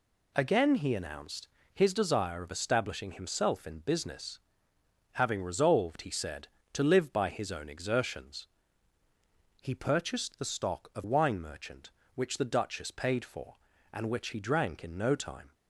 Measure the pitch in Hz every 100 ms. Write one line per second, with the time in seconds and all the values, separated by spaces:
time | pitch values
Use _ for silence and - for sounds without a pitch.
0 | _ _ _ - 131 208 294 254 143 107
1 | 80 73 73 - - _ _ - 196 190
2 | 190 123 90 85 87 - - 117 101 87
3 | 98 - 92 - 208 120 92 80 78 165
4 | - 67 - - _ _ _ _ _ _
5 | _ - 127 101 90 87 156 147 87 -
6 | - - 85 73 - _ _ - 147 190
7 | 151 107 95 - 101 82 76 73 90 120
8 | 120 - 67 - - _ _ _ _ _
9 | _ _ _ _ _ _ - 123 - 156
10 | - 247 - _ - - 101 82 - 113
11 | 104 139 156 98 78 71 - 67 - _
12 | _ - 127 - 127 123 - - - -
13 | 127 127 - - - - _ _ _ 101
14 | 110 117 - 110 101 156 113 - 82 85
15 | 117 143 - 67 - _